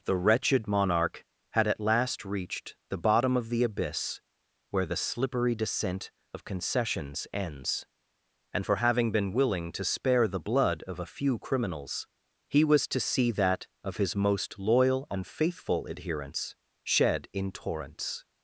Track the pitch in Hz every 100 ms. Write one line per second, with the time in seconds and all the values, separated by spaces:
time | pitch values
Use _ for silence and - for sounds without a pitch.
0 | - 92 92 117 - 131 104 101 98 85
1 | 85 - _ _ _ 113 107 - 104 113
2 | 127 - 98 101 87 - - - _ 92
3 | 107 110 127 127 113 117 120 101 82 -
4 | - - _ _ _ _ _ 98 87 85
5 | - - 127 123 123 113 107 - 107 92
6 | - _ _ - - 92 - 127 113 98
7 | 71 76 - - 90 69 65 - - _
8 | _ _ _ _ _ 98 98 98 120 120
9 | 117 104 98 107 135 92 85 - 98 -
10 | 131 127 110 90 90 127 110 85 - 87
11 | 87 - 139 120 - 131 104 78 69 -
12 | - _ _ _ _ 143 156 147 - 127
13 | - - 120 107 92 92 - _ 98 95
14 | 98 101 101 101 - - 98 123 131 131
15 | 139 98 92 - 160 170 - 85 - 78
16 | 82 76 69 - - - _ _ - -
17 | 123 80 - 98 98 - 101 80 71 -
18 | - - - _